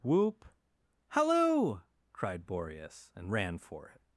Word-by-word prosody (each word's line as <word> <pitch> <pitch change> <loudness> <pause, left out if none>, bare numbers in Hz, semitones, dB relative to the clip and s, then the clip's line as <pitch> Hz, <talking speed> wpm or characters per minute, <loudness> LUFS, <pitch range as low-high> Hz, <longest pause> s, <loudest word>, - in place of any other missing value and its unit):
Whoop! 200 - +2 0.6
Halloo!" 305 - +4 0.3
cried 90 -2 -6
Boreas, 80 -4 -9
and 90 +3 -10
ran 95 -6 -1
for - - -16
it. - - -26
110 Hz, 115 wpm, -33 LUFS, -, 0.6 s, Halloo